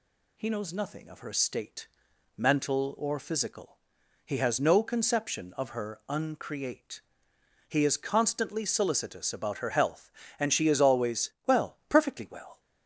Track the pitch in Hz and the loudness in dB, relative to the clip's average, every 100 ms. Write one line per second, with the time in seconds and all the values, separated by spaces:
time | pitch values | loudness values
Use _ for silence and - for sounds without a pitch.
0 | _ _ _ _ 220 214 185 180 196 - | _ _ _ _ -4 -4 -4 -6 -6 -8
1 | - 87 113 104 - 120 104 - - _ | -16 -14 -6 -2 0 -2 -6 -14 -18 _
2 | _ _ _ - 120 143 - 135 135 147 | _ _ _ 0 2 2 0 -2 -2 -4
3 | 147 147 - 156 113 - - _ _ _ | -6 -6 -4 -4 -4 -8 -20 _ _ _
4 | _ _ - 131 127 117 147 190 220 240 | _ _ -6 0 0 2 4 4 2 -2
5 | 220 233 - - 90 - 127 120 107 110 | 0 -2 -2 -10 -8 -8 -6 -6 -8 -10
6 | - 147 156 156 - 147 131 110 _ - | -6 -4 -4 -8 -8 -6 -6 -8 _ -18
7 | _ _ _ _ _ _ _ 151 147 - | _ _ _ _ _ _ _ 2 4 2
8 | - 214 220 - 214 208 208 - 196 139 | 2 2 2 -2 -4 -4 -4 0 2 0
9 | 107 90 - 98 107 101 117 151 104 - | -4 -6 -8 -4 -4 -4 -2 2 2 0
10 | - - - - 143 - 156 139 139 127 | -20 -20 -20 -4 -2 2 2 6 6 6
11 | 120 113 - _ - 254 101 _ _ 311 | 2 -2 -6 _ 2 2 2 _ _ 4
12 | 302 - 208 - - - _ _ | 4 -8 -12 -12 -16 -20 _ _